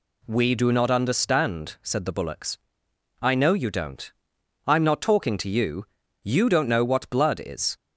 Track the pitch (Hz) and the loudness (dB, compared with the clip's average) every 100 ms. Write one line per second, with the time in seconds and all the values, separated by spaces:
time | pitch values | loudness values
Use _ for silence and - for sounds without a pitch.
0 | _ _ - 113 123 120 123 120 120 123 | _ _ -4 0 2 2 2 2 2 2
1 | 123 123 - 131 156 82 78 - - 110 | 0 -2 0 0 0 -4 -10 -14 -6 -4
2 | 92 90 82 - - - _ _ _ _ | -4 -4 -4 -6 -10 -12 _ _ _ _
3 | _ _ 123 131 143 196 123 92 76 67 | _ _ 0 2 2 2 -2 -4 -6 -10
4 | - _ _ _ _ _ - 156 156 151 | -18 _ _ _ _ _ 0 2 4 2
5 | - 208 - 101 101 107 92 80 - _ | 2 2 2 -4 -2 -2 -2 -4 -12 _
6 | _ _ 98 139 240 175 123 117 120 131 | _ _ -2 0 2 2 2 0 2 0
7 | - 123 151 104 - 69 - - _ | 0 0 0 -2 -8 -6 -8 -8 _